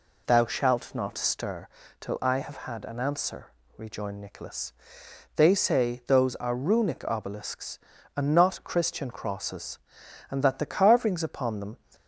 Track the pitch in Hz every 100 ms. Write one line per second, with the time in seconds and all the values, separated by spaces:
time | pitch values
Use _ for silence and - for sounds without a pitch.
0 | _ _ - 120 117 - 135 123 - 123
1 | 101 - - - 107 87 - - - _
2 | - - 131 131 - 147 - 113 107 117
3 | 135 143 - - - _ _ - 110 -
4 | 104 101 101 - - - - _ - -
5 | - - - - 156 196 - 147 120 120
6 | - 131 131 - 123 123 143 226 208 -
7 | - 110 98 104 - - - - _ -
8 | _ - 139 156 185 - - 175 165 -
9 | 127 - 117 98 - 87 - - _ -
10 | - - - 139 135 - 151 - 196 240
11 | 226 175 160 - 123 107 101 123 _ _